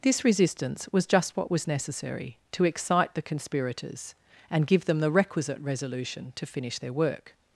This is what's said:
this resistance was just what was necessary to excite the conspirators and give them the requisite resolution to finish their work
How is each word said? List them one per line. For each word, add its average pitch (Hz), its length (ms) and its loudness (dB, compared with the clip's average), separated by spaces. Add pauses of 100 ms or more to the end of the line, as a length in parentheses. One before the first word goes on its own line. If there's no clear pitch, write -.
this - 240 2
resistance 185 640 2
was 185 140 2
just - 320 2
what - 140 -4
was 170 160 0
necessary 131 720 -6 (140)
to 180 100 2
excite 175 500 2
the 160 80 -4
conspirators - 960 -6 (340)
and 156 160 2
give 180 200 4
them 156 140 2
the 156 120 2
requisite 165 480 0
resolution 127 760 -6
to - 120 -8
finish 123 320 -8
their 123 140 -8
work 151 420 -2 (200)